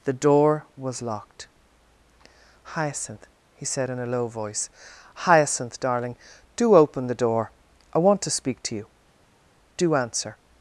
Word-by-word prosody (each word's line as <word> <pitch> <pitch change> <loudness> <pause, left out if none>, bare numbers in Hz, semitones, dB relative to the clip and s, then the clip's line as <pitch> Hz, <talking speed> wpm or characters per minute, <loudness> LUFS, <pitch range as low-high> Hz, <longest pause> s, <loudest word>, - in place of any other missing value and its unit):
The 140 - -2
door 145 +3 +4
was 130 -2 -8
locked. 110 -3 -10 1.2
'Hyacinth,' 145 -9 -6 0.3
he 140 - -15
said 130 -2 -2
in 125 -1 -7
a 120 - -6
low 120 -1 -3
voice, 105 -2 -5 0.5
'Hyacinth, 145 -8 +3
darling, 125 -1 -2 0.4
do 235 -3 +6
open 135 -4 +5
the 125 -1 -5
door... 115 -2 0 0.4
I - - -2
want 195 +4 +5
to 155 - -3
speak 130 -4 -2
to 115 - -4
you. 105 +1 -10 0.9
Do 175 -3 +2
answer. 125 -7 -2
130 Hz, 140 wpm, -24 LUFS, 120-150 Hz, 1.2 s, do